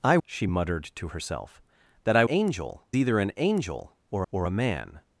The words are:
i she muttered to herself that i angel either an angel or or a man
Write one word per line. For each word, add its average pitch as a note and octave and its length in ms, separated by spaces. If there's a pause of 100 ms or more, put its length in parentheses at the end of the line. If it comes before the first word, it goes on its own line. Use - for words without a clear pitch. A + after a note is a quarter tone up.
i D3 180
she - 240
muttered F2 520
to E2+ 140
herself D2 520 (440)
that A2 120
i A#2 100
angel C#3+ 680
either B2 220
an G2+ 180
angel C#3+ 640 (120)
or G2 200
or F#2 140
a F2+ 60
man F2+ 500 (200)